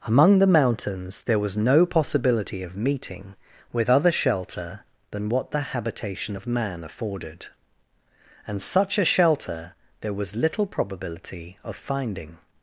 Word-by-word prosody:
Among 150 - +7
the 195 - +6
mountains 110 - +2
there 115 -3 +2
was 105 -1 -2
no 130 +11 +5
possibility 125 - 0
of 90 0 -10
meeting 100 -4 -4 0.4
with 115 0 -1
other 140 +8 +6
shelter 95 - -2 0.3
than 105 0 -4
what 125 +3 -1
the 150 - 0
habitation 110 -6 -5
of 100 +4 -9
man 105 -9 -3
afforded, 95 -3 -8 1.0
and 100 -2 -3
such 195 +2 +2
a 200 - +3
shelter 135 - +2 0.3
there 105 -1 -4
was 100 0 -5
little 160 - 0
probability 95 - -6
of - - -7
finding. 105 - -6
110 Hz, 140 wpm, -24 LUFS, 95-140 Hz, 1.0 s, Among